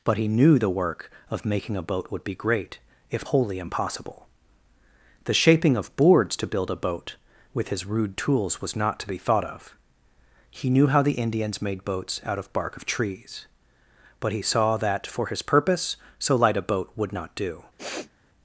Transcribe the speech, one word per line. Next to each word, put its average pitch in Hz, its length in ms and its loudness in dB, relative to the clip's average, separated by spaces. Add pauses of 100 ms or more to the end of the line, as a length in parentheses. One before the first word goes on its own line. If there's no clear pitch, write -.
But 107 140 2
he 110 100 0
knew 127 300 6
the 107 120 2
work 90 420 -2 (180)
of - 160 -6
making 104 320 -2
a 90 60 -4
boat 92 280 -4
would 95 120 -6
be 95 120 -6
great, 107 440 -2 (320)
if - 160 -6
wholly 107 320 0
impossible. - 680 -8 (1000)
The 113 80 -2
shaping 160 440 6
of - 200 -6
boards 147 400 6
to 104 100 -4
build 92 220 -2
a 92 80 -4
boat - 400 -6 (380)
with 113 140 -2
his 95 160 -4
rude 104 320 -2
tools 120 440 0
was - 140 -8
not 107 240 -2
to - 80 -10
be 98 100 -6
thought 104 280 0
of. 87 300 -14 (760)
He - 180 -4
knew 135 180 6
how 143 140 4
the 143 180 0
Indians 110 420 -4
made 98 240 -6
boats 95 400 -4
out 101 140 -4
of - 140 -12
bark - 240 -2
of - 80 -14
trees. - 600 -6 (760)
But 107 120 -2
he 104 100 -4
saw 110 340 2
that 104 300 -2
for 117 200 -4
his - 160 -6
purpose 165 540 2 (220)
so - 160 2
light 110 220 4
a 98 60 -2
boat 95 320 -2
would 104 180 -4
not 85 220 -8
do. 87 300 -6 (800)